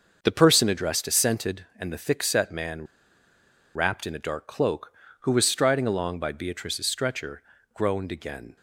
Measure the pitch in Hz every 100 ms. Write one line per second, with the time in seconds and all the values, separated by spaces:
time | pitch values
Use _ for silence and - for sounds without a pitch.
0 | _ _ - - 160 151 110 92 87 82
1 | - - 120 113 95 95 92 - 92 80
2 | - 143 - 117 95 82 82 80 78 _
3 | _ _ _ _ _ _ _ 82 87 -
4 | - 80 - 76 - - 127 78 - _
5 | - - - 123 - - 131 135 123 95
6 | 87 87 78 76 90 87 87 - - -
7 | 131 - 73 71 _ _ _ - 104 98
8 | 95 87 78 67 57 -